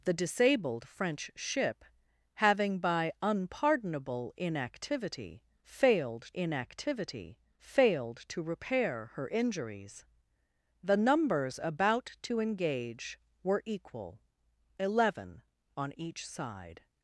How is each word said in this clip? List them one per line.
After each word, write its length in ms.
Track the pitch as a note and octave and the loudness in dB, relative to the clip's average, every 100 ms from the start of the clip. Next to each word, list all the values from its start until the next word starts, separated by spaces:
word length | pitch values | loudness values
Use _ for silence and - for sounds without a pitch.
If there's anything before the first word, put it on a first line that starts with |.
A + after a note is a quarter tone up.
The 80 | F#3 | 0
disabled 720 | F3 F3 - B3+ C#4+ D3+ A#2 - | 0 -2 4 4 4 0 -6 -8
French 440 | - F#3 D3 - | -4 -4 -4 -10
ship 500 | - - C4+ F3+ - - _ _ _ _ | -8 -4 0 0 -2 -14 _ _ _ _
having 440 | - G#3+ G#3 G3+ F#3+ | 2 4 4 2 0
by 320 | F3 E3+ E3 - | 2 2 0 0
unpardonable 1120 | F#3+ G#3 F#3 - D4 D4+ G3+ D3+ C3+ B2 A#2+ | 0 0 -2 0 2 2 0 -4 -4 -4 -6
inactivity 1080 | - F3 D#3 B2 - - C#4+ G3 - F#2 D#2+ _ _ | -4 -4 -2 -4 -8 -6 -4 -4 -8 -12 -14 _ _
failed 680 | _ - C4 G3+ C3 A#2 - | _ 4 6 6 0 -6 -8
inactivity 1080 | - E3+ C#3+ B2 - - B3+ E3+ B2 E2 - _ _ | -4 -2 -2 -4 -6 -4 -4 -6 -8 -12 -18 _ _
failed 680 | - - B3 D#3 A#2 A#2+ - | 0 6 6 4 -4 -10 -8
to 160 | - | -6
repair 680 | D#3+ E3 - C4 G#3 A#2+ A2 | -4 -6 -2 0 0 -2 -8
her 160 | - C3+ | -8 -4
injuries, 760 | A3 A#3+ F3+ A2+ G2+ G2 - _ _ _ _ _ _ _ _ | 0 0 -2 -6 -10 -14 -18 _ _ _ _ _ _ _ _
the 140 | F3+ G3+ | 2 4
numbers 600 | A3+ D4+ D4+ D#3 C3 - | 6 6 4 2 0 -4
about 540 | D#3+ D3+ G3 A#3 - - | -6 2 2 2 -2 -16
to 160 | - A#3 | -4 0
engage 760 | A3 G3 E3+ C3 A#2+ A2+ - - _ _ | 0 0 0 0 -4 -8 -12 -14 _ _
were 200 | F3+ G3 | 0 0
equal, 560 | - G#3 - A#2 F2+ G#2+ _ _ _ _ _ - | 0 -6 -6 -10 -10 -14 _ _ _ _ _ -4
eleven 600 | F#3+ A3 A3+ - F#2 E2 _ _ _ - | 0 4 2 0 -12 -16 _ _ _ -6
on 160 | C#3 - | -6 -4
each 300 | E3 - - | -10 -8 -12
side. 560 | - C3 G2+ F2 E2 _ _ | -8 -8 -8 -12 -16 _ _